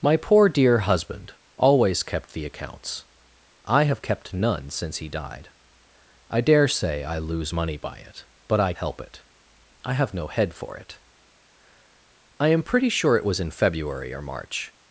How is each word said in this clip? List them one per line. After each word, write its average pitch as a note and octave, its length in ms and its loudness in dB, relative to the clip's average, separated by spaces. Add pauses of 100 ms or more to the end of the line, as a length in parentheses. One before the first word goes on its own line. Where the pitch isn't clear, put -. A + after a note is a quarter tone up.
My D3 140 4
poor G#3 320 6
dear B2+ 300 6
husband F#2 540 -2 (240)
always B2 440 4
kept - 320 -6
the D#2+ 100 -6
accounts. - 600 -12 (600)
I C3+ 180 2
have C#3+ 180 0
kept - 320 -4
none F#2 380 -2
since D#2 260 -8
he D#2 100 -8
died. D2 420 -10 (760)
I A#2 140 -2
dare D3 260 4
say D2+ 360 -4
I D#2+ 160 -6
lose D#2+ 340 -4
money E2 240 -2
by C2 220 -12
it, - 280 -20 (220)
but G#2 140 2
I F#2 140 0
help - 260 -6
it. - 220 -18 (600)
I C3 120 -4
have C3+ 180 -2
no D#2+ 160 -6
head - 240 0
for G1+ 240 -12
it. - 220 -20 (1400)
I D3 80 2
am D#3+ 160 4
pretty B3 260 2
sure C#3 280 2
it E2 80 0
was F#2+ 160 0
in E2 100 -2
February D2 640 -2
or C#2 80 -8
March. C2 520 -10 (180)